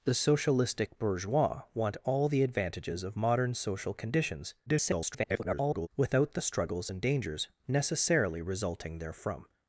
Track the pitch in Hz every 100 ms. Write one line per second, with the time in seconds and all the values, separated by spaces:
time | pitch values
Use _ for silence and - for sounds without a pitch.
0 | - 123 - 147 - 127 123 - 107 -
1 | 107 92 95 143 113 - - 117 110 -
2 | - 135 147 139 131 117 92 - - 85
3 | 95 104 113 120 123 123 - 95 - -
4 | - 160 156 73 - - - 151 - 85
5 | - - - - 90 95 143 110 85 -
6 | 127 135 147 - - - 87 87 - 92
7 | 120 139 87 76 - _ - 139 - -
8 | - 165 98 82 82 95 98 85 82 80
9 | 80 - - 76 - _